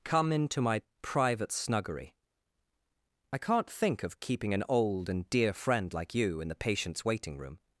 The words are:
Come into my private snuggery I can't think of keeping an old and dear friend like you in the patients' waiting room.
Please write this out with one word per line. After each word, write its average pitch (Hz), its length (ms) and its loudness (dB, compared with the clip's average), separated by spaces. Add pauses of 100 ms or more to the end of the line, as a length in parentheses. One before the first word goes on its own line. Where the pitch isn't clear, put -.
Come 160 280 2
into 151 300 0
my 113 200 2 (200)
private 120 500 0
snuggery 90 640 -2 (1160)
I 143 40 -4
can't 226 320 0
think 185 340 0
of - 160 -8
keeping 117 340 -2
an 101 140 2
old 104 400 2
and 92 220 -2
dear 117 240 4
friend 104 400 0
like 85 200 -4
you 98 280 0
in 80 80 -4
the 80 60 -4
patients' 101 500 -4
waiting 107 320 -2
room. 69 220 -12 (200)